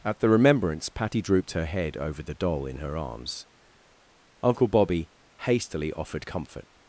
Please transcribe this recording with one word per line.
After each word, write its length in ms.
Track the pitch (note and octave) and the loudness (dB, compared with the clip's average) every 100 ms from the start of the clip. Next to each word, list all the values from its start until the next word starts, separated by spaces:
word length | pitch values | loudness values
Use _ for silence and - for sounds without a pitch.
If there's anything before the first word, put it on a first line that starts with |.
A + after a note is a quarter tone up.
At 160 | G#2 G#2+ | -6 0
the 100 | A2+ | 6
remembrance 600 | A2 C3+ C#3+ F2+ D#2 - | 8 6 4 0 -2 -6
Patty 320 | - A2 A2+ | -4 -2 -2
drooped 300 | F#2+ F#2+ - | 2 2 2
her 140 | F2 | -4
head 300 | D#2+ F#2 D#2+ | -2 -4 -4
over 280 | - D2+ D2+ | -4 -6 -6
the 100 | D2+ | -10
doll 320 | D2 F#2 D2+ | -4 -2 -2
in 120 | C2+ C2 | -4 -8
her 200 | C#2+ D#2 | -6 -6
arms. 480 | C#2 A#1 A#1+ - - _ _ _ _ _ _ _ _ _ | -6 -10 -12 -12 -16 _ _ _ _ _ _ _ _ _
Uncle 260 | B2 A#2+ A#2 | 0 2 4
Bobby 420 | G#2+ F#2+ E2+ E2 _ _ _ | 4 4 0 -4 _ _ _
hastily 520 | - B2 - D#2+ D#2 | 0 0 0 -6 -6
offered 320 | D2+ D2+ D#2 | -6 -8 -8
comfort. 440 | - F2+ D2 - - _ | -8 -8 -8 -14 -18 _